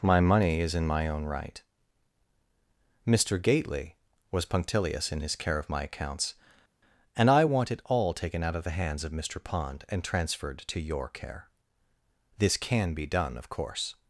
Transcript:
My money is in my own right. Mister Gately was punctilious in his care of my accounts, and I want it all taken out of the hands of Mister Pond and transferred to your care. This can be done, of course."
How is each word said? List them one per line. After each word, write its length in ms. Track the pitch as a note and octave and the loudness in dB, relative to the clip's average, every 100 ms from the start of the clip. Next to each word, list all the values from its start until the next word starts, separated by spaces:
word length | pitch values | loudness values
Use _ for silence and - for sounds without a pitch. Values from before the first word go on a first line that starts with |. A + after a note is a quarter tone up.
My 160 | F#2+ F2+ | 6 6
money 400 | F2 G#2+ F#2 D#2+ | 8 6 4 2
is 140 | E2 | 0
in 140 | E2+ D#2+ | 0 0
my 200 | D#2 D#2+ | 0 0
own 180 | D2+ | -2
right. 360 | D2+ C#2+ - - _ _ _ _ _ _ _ _ _ _ _ _ _ _ | -4 -6 -8 -16 _ _ _ _ _ _ _ _ _ _ _ _ _ _
Mister 320 | - A2+ - F#2+ | 2 4 4 2
Gately 600 | G2 D3+ - C#2+ D2 _ _ _ _ | 4 2 0 -6 -8 _ _ _ _
was 140 | F#2 | -2
punctilious 680 | - F#2 F2 A2 E2+ - - | 0 -2 0 0 0 -2 -4
in 80 | D#2 | -4
his 160 | D2 | -4
care 240 | - - D2+ | -4 -2 -4
of 100 | - | -2
my 140 | D2 | -6
accounts, 500 | C#2+ - D2 C#2 - - _ _ _ _ _ _ _ - | -6 -6 -8 -4 -6 -8 _ _ _ _ _ _ _ 4
and 140 | A#2 | 6
I 160 | C#3 | 8
want 260 | D#3 C3+ A#2+ | 6 2 0
it 120 | A2+ | -6
all 300 | - B2+ F#2+ | 0 0 0
taken 280 | E2 E2+ E2+ | -2 -4 -2
out 140 | E2 E2 | -2 -2
of 80 | |
the 140 | F2 E2 | -4 -2
hands 260 | E2 D2 | -2 -4
of 80 | D#2+ | -6
Mister 280 | D#2+ - - | -6 -6 -10
Pond 440 | - F2+ C#2 C2+ - | -4 -4 -4 -8 -6
and 120 | F#2+ | -6
transferred 580 | - F2+ D#2+ - D2 C2+ - | -2 -2 -2 -4 -8 -10 -8
to 120 | F#2 | -6
your 300 | D#2 D2 C2 | -4 -4 -6
care. 400 | - C2 - - _ _ _ _ _ _ _ _ - | -10 -12 -14 -18 _ _ _ _ _ _ _ _ 0
This 180 | G2+ - | 0 0
can 380 | - A#2 F#2 | -2 0 0
be 120 | D2+ D2+ | -4 -2
done, 300 | F2+ C#2+ A#1+ | 0 0 -6
of 140 | - | -10
course." 460 | - D2+ - - - | -8 -6 -6 -10 -10